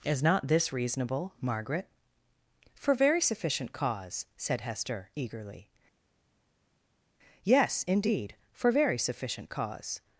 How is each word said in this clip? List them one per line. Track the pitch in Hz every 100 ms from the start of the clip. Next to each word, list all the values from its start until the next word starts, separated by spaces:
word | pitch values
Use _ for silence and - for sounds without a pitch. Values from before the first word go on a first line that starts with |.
Is | 147 143
not | 156 190 131
this | 160 -
reasonable, | 131 120 - 120 135 185 _
Margaret?" | 127 110 107 160 - _ _ _ _ _ _ _ _
"For | _ -
very | 262 277 339
sufficient | - 214 160 - 131
cause!" | - 135 104 92 - -
said | - - 127
Hester, | 117 110 - 110 95
eagerly. | - 123 113 104 104 104 _ _ _ _ _ _ _ _ _ _ _ _ _ _ _ - _
"Yes, | 180 269 208 - -
indeed; | 196 190 180 101 - _
for | - 240
very | 247 285 123
sufficient | - 123 123 - 87
cause. | - 110 110 - - _